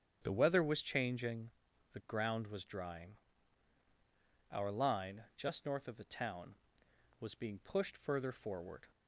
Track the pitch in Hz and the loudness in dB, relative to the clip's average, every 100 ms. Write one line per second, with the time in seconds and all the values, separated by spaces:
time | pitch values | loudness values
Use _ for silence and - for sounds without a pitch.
0 | _ _ - 98 156 180 151 151 - 139 | _ _ 0 6 8 8 6 2 2 2
1 | 123 123 120 113 113 _ _ _ _ 113 | 2 0 -2 -4 -8 _ _ _ _ -16
2 | - 110 110 113 104 101 - 101 87 85 | -4 0 2 0 -2 -6 -6 -4 -4 -6
3 | 87 104 _ _ _ _ _ _ _ _ | -10 -18 _ _ _ _ _ _ _ _
4 | _ _ _ _ _ 101 101 104 135 104 | _ _ _ _ _ -2 -2 2 2 2
5 | 95 101 110 - 147 - 147 139 131 113 | -2 -8 -14 -4 -4 -4 -4 -4 -4 -10
6 | 101 - 117 87 87 104 _ - _ _ | -10 -4 -4 -4 -10 -16 _ -20 _ _
7 | - _ 113 - 117 98 - 196 190 - | -20 _ -8 -4 -6 -6 -2 0 0 -4
8 | - 139 131 - 110 92 87 - - _ | -2 0 0 -4 -4 -4 -6 -10 -16 _